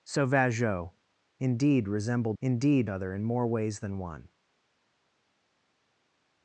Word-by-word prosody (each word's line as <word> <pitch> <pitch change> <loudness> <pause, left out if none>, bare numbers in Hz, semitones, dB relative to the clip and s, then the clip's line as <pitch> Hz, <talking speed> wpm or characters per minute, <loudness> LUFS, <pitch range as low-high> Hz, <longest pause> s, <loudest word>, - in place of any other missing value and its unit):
Sauvageot 120 - +1 0.5
indeed 130 -2 +2
resembled 110 +1 -1
indeed 130 -1 +2
other 95 -2 -5
in 100 +2 -5
more 120 +2 0
ways 110 -2 -2
than 100 -3 -7
one. 85 -9 -11
115 Hz, 95 wpm, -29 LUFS, 100-125 Hz, 0.5 s, indeed